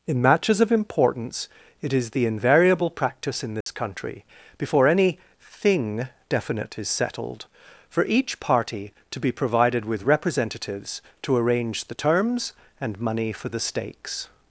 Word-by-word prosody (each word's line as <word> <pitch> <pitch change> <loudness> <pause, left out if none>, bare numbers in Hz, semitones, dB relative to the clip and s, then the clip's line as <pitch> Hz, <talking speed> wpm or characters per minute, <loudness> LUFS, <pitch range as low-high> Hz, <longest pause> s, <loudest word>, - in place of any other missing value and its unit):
In 140 -7 0
matches 165 - +5
of 230 0 +4
importance 125 - +1 0.3
it 145 - -4
is 125 -3 +1
the 120 +2 0
invariable 160 - +5
practice 130 -1 -3
in 115 -4 -6
this 110 0 -6
country, 105 -7 -7 0.3
before 135 -3 +4
any 185 +1 +4 0.2
thing 125 - 0 0.2
definite - - -3
is - - -4
settled, 60 - -3 0.4
for - - +1
each 250 +2 +1
party 115 -6 -1 0.2
to - - -7
be 130 - 0
provided 120 -2 +2
with 110 -3 -4
representatives 135 - -1 0.2
to 130 - +2
arrange 120 -2 0
the 120 - -10
terms 195 - +1 0.3
and 105 -3 -6
money 110 -1 -2
for 100 - -8
the - - -5
stakes. - - -5
125 Hz, 145 wpm, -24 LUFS, 115-160 Hz, 0.4 s, matches